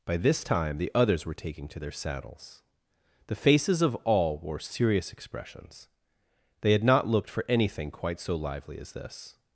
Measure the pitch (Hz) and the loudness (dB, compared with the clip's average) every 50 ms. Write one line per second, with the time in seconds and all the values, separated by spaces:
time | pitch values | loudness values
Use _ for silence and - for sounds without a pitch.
0 | _ - 87 85 90 135 160 - - - 123 87 80 76 73 73 87 - - 123 | _ -2 -2 2 2 2 2 2 -2 -2 0 0 0 -2 -2 -2 -4 0 2 2
1 | 123 107 92 80 - 82 78 - - 82 73 - 71 73 - 80 73 73 - - | 4 4 2 0 -2 -8 -10 -8 -8 -10 -8 -8 -12 -12 -10 -8 -10 -8 -10 -6
2 | - 80 69 67 - 60 - - - - - - _ _ _ _ _ _ _ _ | -6 -6 -6 -6 -8 -12 -18 -18 -20 -20 -20 -20 _ _ _ _ _ _ _ _
3 | _ _ _ _ _ - 110 - - 143 147 147 - - 185 160 170 139 113 - | _ _ _ _ _ -8 -8 2 6 6 6 6 4 2 2 2 2 0 0 -2
4 | _ 113 110 98 85 80 76 76 85 80 78 76 - - - - 120 113 104 92 | _ 2 4 4 4 2 -2 -4 -6 -6 -6 -6 -8 -10 -2 0 2 2 2 2
5 | - - - - - - - - - - - - - - - - - _ _ _ | 0 -4 -16 -16 -16 -12 -12 -12 -12 -12 -16 -18 -18 -18 -20 -20 -20 _ _ _
6 | _ _ _ _ _ _ _ _ _ _ _ _ - 107 107 104 107 123 127 139 | _ _ _ _ _ _ _ _ _ _ _ _ 4 4 4 6 6 6 6 6
7 | - 107 117 104 - - - 113 - - 123 117 110 98 - - 78 73 - - | 4 2 2 2 0 0 -6 -6 -2 2 2 2 2 2 0 -6 -8 -8 -8 -6
8 | - 85 87 - - - 87 78 76 71 69 71 - - 71 - - - - - | -6 -6 -4 -6 -4 -4 -2 -2 -2 -4 -6 -6 -10 -12 -12 -12 -12 -12 -12 -12
9 | - - - - - - - _ _ _ _ | -12 -12 -14 -16 -18 -20 -20 _ _ _ _